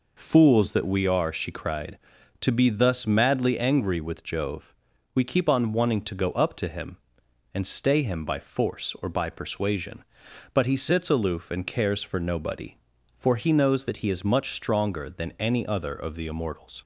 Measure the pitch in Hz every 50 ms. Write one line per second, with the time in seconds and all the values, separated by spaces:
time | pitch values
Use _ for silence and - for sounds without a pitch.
0 | _ _ _ - - - - 160 160 147 123 110 101 78 - - - 92 98 98
1 | 95 92 92 92 85 82 82 - - - - - - 82 78 76 76 80 - _
2 | _ _ _ - - _ _ _ - 135 117 120 127 127 107 101 123 127 123 -
3 | - 110 104 104 120 131 139 131 127 127 123 - 120 127 143 143 107 95 90 82
4 | 78 80 82 - _ - 85 80 76 69 76 - - _ _ _ _ _ _ _
5 | _ _ _ 131 127 - - 180 175 - 139 123 120 110 107 113 120 120 113 104
6 | - - 104 95 95 90 - - 143 165 - - 101 82 76 85 80 82 92 _
7 | _ _ _ _ _ _ _ _ _ _ - 101 95 - - - - 135 143 151
8 | 143 107 90 80 78 78 73 73 - - - - 120 98 - - - - - -
9 | - 92 82 92 82 82 - - 82 - - - 98 101 104 95 87 - - -
10 | - _ _ _ - - - - - - _ 135 120 123 135 127 - - - -
11 | - - 156 123 104 92 87 82 - - 87 90 90 - - 123 110 101 101 98
12 | - - - 90 85 87 87 82 78 82 - - - - _ _ _ _ _ _
13 | _ _ _ _ - 131 123 110 - 160 156 151 139 135 135 131 - - 113 -
14 | - 101 92 85 - 101 117 135 131 - - - - - 110 104 104 107 87 80
15 | 71 73 87 - 85 82 - - 107 117 123 123 - - 107 95 76 73 71 -
16 | - 80 78 82 82 78 78 80 80 80 76 - - - - - -